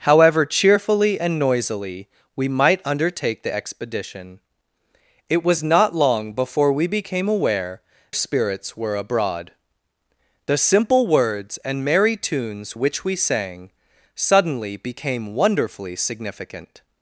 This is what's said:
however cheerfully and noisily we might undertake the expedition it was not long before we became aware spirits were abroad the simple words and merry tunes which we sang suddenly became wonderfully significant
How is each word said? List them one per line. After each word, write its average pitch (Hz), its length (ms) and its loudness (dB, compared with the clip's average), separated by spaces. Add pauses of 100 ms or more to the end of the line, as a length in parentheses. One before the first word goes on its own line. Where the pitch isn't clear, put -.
however 156 460 6
cheerfully 208 720 2
and 170 180 -2
noisily 107 680 -2 (280)
we 135 120 -2
might 139 360 2
undertake 143 600 -4
the 110 100 -4
expedition 101 840 -8 (920)
it 165 140 0
was 170 180 2
not 170 320 4
long 117 400 0
before 139 400 0
we 151 140 0
became 190 420 -4
aware 104 520 -2 (300)
spirits - 640 -4
were 110 200 -2
abroad 101 560 -2 (960)
the 143 120 2
simple 233 480 4
words 113 580 0
and 135 220 -4
merry 202 320 2
tunes 110 580 -6
which 131 300 -2
we 190 120 -2
sang 95 540 -6 (460)
suddenly 135 600 0
became 120 600 -6
wonderfully 123 600 -2
significant 98 840 -10 (200)